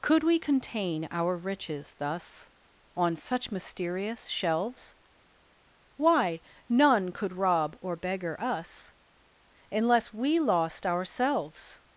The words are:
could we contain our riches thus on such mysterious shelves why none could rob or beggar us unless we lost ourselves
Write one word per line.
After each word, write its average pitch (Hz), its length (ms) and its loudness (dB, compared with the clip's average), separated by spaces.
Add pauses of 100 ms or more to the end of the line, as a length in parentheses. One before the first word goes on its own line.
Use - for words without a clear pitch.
could 311 220 4
we 330 160 4
contain 202 720 0
our 175 260 0
riches 170 640 -6
thus - 520 -6 (460)
on 170 200 2
such - 340 -4
mysterious 190 760 -4
shelves 180 680 -2 (1000)
why 262 440 4 (280)
none 240 420 6
could 185 220 -4
rob 175 480 2
or 180 160 -4
beggar 180 440 -4
us 190 520 -6 (800)
unless 233 420 2
we 277 240 2
lost 180 480 0
ourselves 185 960 -2 (140)